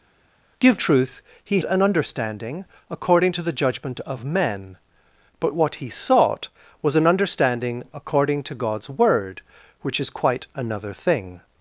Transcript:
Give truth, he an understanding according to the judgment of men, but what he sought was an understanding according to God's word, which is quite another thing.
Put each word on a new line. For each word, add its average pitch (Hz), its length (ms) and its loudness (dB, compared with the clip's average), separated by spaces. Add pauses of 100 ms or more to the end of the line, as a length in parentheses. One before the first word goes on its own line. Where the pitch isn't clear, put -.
(600)
Give 247 200 6
truth, 131 420 2 (240)
he 196 200 2
an 185 160 0
understanding 139 840 -2 (240)
according 175 420 2
to 180 100 -4
the 160 100 -4
judgment 131 480 -2
of 123 240 -8
men, 110 540 -4 (600)
but 160 160 -2
what 156 220 0
he 135 120 -10
sought 131 600 2 (340)
was 147 140 0
an 160 100 4
understanding 123 800 0 (100)
according 143 500 0
to 135 120 -10
God's 110 340 -4
word, 135 520 0 (400)
which 135 180 -4
is 135 100 -4
quite - 460 -2
another 107 360 -6
thing. 92 480 -2 (200)